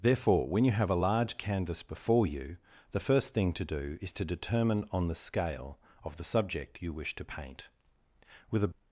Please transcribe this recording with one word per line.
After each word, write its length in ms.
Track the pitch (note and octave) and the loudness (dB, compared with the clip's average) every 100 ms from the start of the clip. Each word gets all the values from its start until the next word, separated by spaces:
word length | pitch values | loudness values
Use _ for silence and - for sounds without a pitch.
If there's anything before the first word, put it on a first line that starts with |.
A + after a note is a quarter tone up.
Therefore, 460 | G#2 B2+ - F2 C2 | 4 4 6 4 4
when 180 | F#2 | 2
you 60 | B2+ | 4
have 180 | G#2 F#2+ | 4 2
a 120 | F2+ | 4
large 380 | F2+ A2+ A#2 - | 4 2 0 -4
canvas 460 | G#2+ G2 E2+ E2 | -2 -2 -2 -6
before 420 | - - - A#2 | -8 -8 4 4
you, 320 | G2 C#2+ C#2 E2+ _ - _ | 4 -2 -8 -12 _ -20 _
the 100 | G2 | -6
first 320 | - C3+ - | 2 2 2
thing 180 | A2 F#2 | 0 0
to 120 | D#2+ | 0
do 340 | E2+ D2+ C#2+ D#2 | -4 -4 -4 -6
is 120 | F#2+ | -8
to 120 | - | -6
determine 600 | E2+ F2 - A#2 A2+ G#2 - | -4 -4 -2 0 2 0 0
on 160 | F#2 F2 | -2 -2
the 80 | |
scale 640 | D#2+ - - E2+ C2 C2 - _ - | -2 -4 -2 -2 -4 -10 -14 _ -12
of 140 | D#2 - | -12 -8
the 60 | |
subject 600 | F2 A#2 G2 E2 C2+ - | 0 0 0 -6 -8 -8
you 100 | F2 | -6
wish 220 | D#2 C#2+ | -6 -6
to 100 | - | -8
paint. 440 | - - C#2 C2 - _ _ _ _ _ _ - _ | -10 -10 -10 -14 -18 _ _ _ _ _ _ -20 _
With 120 | A2 | 2
a 140 | G2 - _ | 2 -2 _